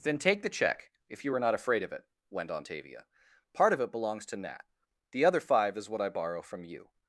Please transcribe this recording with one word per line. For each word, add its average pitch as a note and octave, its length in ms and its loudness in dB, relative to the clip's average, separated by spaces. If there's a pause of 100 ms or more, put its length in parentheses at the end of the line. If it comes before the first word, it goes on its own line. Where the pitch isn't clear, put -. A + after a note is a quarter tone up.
"Then D3 140 0
take G3+ 240 4
the B3+ 80 -4
check, - 420 0 (180)
if - 140 -14
you C#3 100 0
are B2+ 60 0
not A#2 140 4
afraid G#2+ 300 0
of E2+ 80 -8
it," C#2+ 120 -12 (260)
went E2+ 220 -6
on D2+ 120 -4
Tavia. C#2 420 -12 (480)
"Part G3+ 200 6
of C#3 60 -2
it A#2 120 -2
belongs A2 360 -4
to - 80 -8
Nat F#2+ 280 -10 (480)
the C3+ 140 2
other F3+ 140 6
five G#2 360 2
is G#2 140 -8
what G#2+ 120 -4
I G2 80 0
borrow E2+ 320 -4
from F2+ 220 -12
you." E2+ 260 -14 (180)